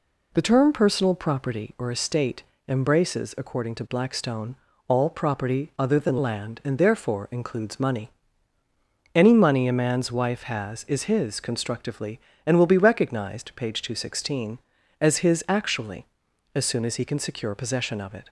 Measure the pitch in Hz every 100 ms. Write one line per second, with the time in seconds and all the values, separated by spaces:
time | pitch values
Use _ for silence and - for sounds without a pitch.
0 | _ _ _ - - 240 294 294 208 -
1 | 190 175 - 139 135 110 107 - 123 120
2 | - 160 131 - _ _ - 135 131 151
3 | 180 - 113 - - 127 113 117 113 123
4 | 131 - 123 113 110 131 _ _ - 127
5 | 151 - 156 139 131 131 151 - 131 147
6 | - 135 131 104 104 113 143 135 190 226
7 | - 101 104 120 117 117 107 - 135 123
8 | 107 _ _ _ _ _ _ _ _ _
9 | _ 170 202 233 165 135 127 123 123 127
10 | 127 123 123 120 - 110 101 113 - 139
11 | - 220 120 - - 117 - 120 - -
12 | 107 110 _ _ - 170 170 190 214 233
13 | 147 113 101 104 - - 113 107 - 113
14 | - - - 139 107 113 _ _ _ _
15 | 156 147 175 165 - 202 - - 110 90
16 | - _ _ _ _ 143 - 123 117 -
17 | 123 147 - - 113 101 113 127 - 107
18 | 98 104 -